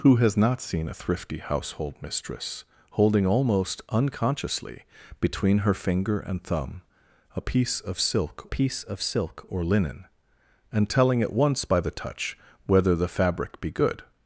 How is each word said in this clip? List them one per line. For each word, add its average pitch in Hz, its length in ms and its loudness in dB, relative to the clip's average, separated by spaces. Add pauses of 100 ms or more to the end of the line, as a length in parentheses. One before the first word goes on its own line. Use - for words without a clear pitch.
Who 135 140 8
has 113 200 4
not 113 260 2
seen 80 280 -4
a - 60 -8
thrifty - 420 -4
household 73 640 -6
mistress - 640 -10 (280)
holding 104 340 4
almost 104 640 2
unconsciously - 920 -2 (380)
between 98 400 2
her 101 160 2
finger 95 440 0
and 90 240 -6
thumb 82 380 -4 (540)
a 95 60 -4
piece - 380 0
of - 200 -8
silk - 480 -2
piece - 360 -2
of 101 180 -8
silk - 460 -4
or 90 160 -4
linen, 85 440 0 (680)
and 107 160 2
telling 127 320 4
at - 100 0
once 135 320 2
by 90 200 2
the 87 100 -4
touch - 440 -10 (300)
whether 95 300 4
the 85 120 0
fabric - 540 -2
be 80 80 -6
good? - 360 -2 (220)